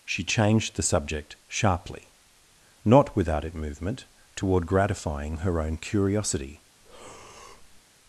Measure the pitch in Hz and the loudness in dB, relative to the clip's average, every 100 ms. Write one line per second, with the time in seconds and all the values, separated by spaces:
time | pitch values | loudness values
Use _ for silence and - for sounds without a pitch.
0 | - - 90 - 104 110 - - - 90 | -6 -6 -2 2 4 4 2 -4 0 0
1 | 73 78 - - _ - 107 87 - - | -2 -8 -10 -20 _ -2 0 0 -4 -18
2 | - _ _ _ _ _ _ _ 107 131 | -20 _ _ _ _ _ _ _ 6 6
3 | 143 107 85 76 82 82 78 73 85 127 | 6 0 0 -2 -4 -8 -8 -6 -8 -8
4 | - _ _ - 98 92 85 95 101 95 | -14 _ _ -6 2 2 2 2 2 -2
5 | - 71 76 80 92 85 78 80 - 104 | -4 -6 -6 -4 -2 0 -2 -4 -2 0
6 | 98 104 104 90 69 76 _ _ - - | 2 0 -2 -4 -6 -14 _ _ -20 -20
7 | - - - - - - - - _ _ | -20 -20 -20 -20 -20 -20 -20 -20 _ _